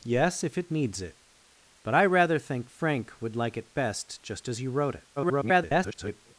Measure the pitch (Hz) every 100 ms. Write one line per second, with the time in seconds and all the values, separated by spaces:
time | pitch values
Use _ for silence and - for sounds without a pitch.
0 | 120 120 165 - 170 - 175 156 127 95
1 | 87 - _ _ _ _ _ _ 110 139
2 | 196 180 170 156 - 127 120 - 156 139
3 | - - 113 113 117 113 - - 123 101
4 | - - - 98 - 117 131 131 143 -
5 | _ 143 170 143 110 180 - 160 190 -
6 | 107 - _